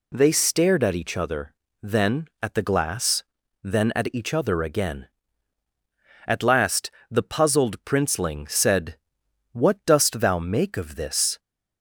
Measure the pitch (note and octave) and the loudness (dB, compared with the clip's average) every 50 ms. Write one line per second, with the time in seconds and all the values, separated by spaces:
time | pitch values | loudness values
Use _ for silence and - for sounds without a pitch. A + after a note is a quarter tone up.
0 | _ _ - A#2 C#3 D#3 D#3+ - - - - D#3+ E3 F#3 F#3+ D#3+ A#2+ G2+ F2 F2+ | _ _ 2 4 4 4 4 2 0 0 2 2 4 4 4 4 2 0 0 -2
1 | E2 - - F#2 E2 D2+ D#2+ D2 C#2+ - _ _ _ _ _ _ - G2+ G#2 A2 | -6 -6 -4 -4 -4 -4 -4 -8 -8 -10 _ _ _ _ _ _ -8 -2 0 2
2 | G2+ G2+ A#2+ D3+ D#3+ _ _ _ - A2 _ A2 F#2+ - G2 F2+ D#2+ D#2+ F2+ A#2+ | 2 2 0 -2 -6 _ _ _ -10 -4 _ -4 0 2 0 0 0 -2 -4 -4
3 | - - - - _ _ _ _ _ _ _ _ - G2 F#2 G#2+ G#2+ A#2 - - | -2 -2 -2 -2 _ _ _ _ _ _ _ _ -8 -2 0 0 0 0 0 -2
4 | G#2+ - - A#2+ G#2+ - - D#3 C#3 A2 F#2 E2 E2 D#2+ D#2 G#2 G2 F2 C#2+ C#2 | -4 -4 -4 -6 -6 -2 -4 -2 0 0 -2 -2 -2 -4 -4 -4 -4 -4 -6 -8
5 | B1+ _ _ _ _ _ _ _ _ _ _ _ _ _ _ _ _ _ _ _ | -14 _ _ _ _ _ _ _ _ _ _ _ _ _ _ _ _ _ _ _
6 | _ _ - - - - A2+ A2+ - A#2+ B2+ B2+ G#2+ F#2+ - - - - _ - | _ _ -20 -14 -4 -4 -2 0 2 4 4 4 4 2 0 -4 -6 -8 _ -18
7 | _ _ A2+ A#2+ - _ - - D#3 D#3 C3+ D3+ C3 A2+ F#2 - _ - C#3+ C#3 | _ _ -2 -2 0 _ 0 2 2 4 4 2 2 0 -2 -8 _ -2 0 0
8 | C#3+ - - - F2+ D#2+ D2+ D2 D2 - - - - A#2 G2 F#2 D#2+ D#2+ - _ | 0 0 -2 -2 -4 -4 -4 -8 -10 -6 -2 0 2 2 2 2 0 -6 -14 _
9 | _ _ _ _ _ _ _ _ _ _ _ A#2+ B2+ F#3 G#3 _ _ - D#3 D3 | _ _ _ _ _ _ _ _ _ _ _ 0 2 2 2 _ _ 4 4 4
10 | - - - A#2 A#2 G2+ F#2 F2 E2+ F2 F#2+ B2+ F#3+ G3 - G#2 F2 D2+ C#2 - | 4 0 0 0 0 2 2 0 -2 -2 0 -2 -2 -2 -4 -8 -8 -8 -8 -8
11 | D2+ C#2+ - - - - - _ _ _ _ _ _ _ _ _ | -8 -6 -4 -2 -2 -2 -4 _ _ _ _ _ _ _ _ _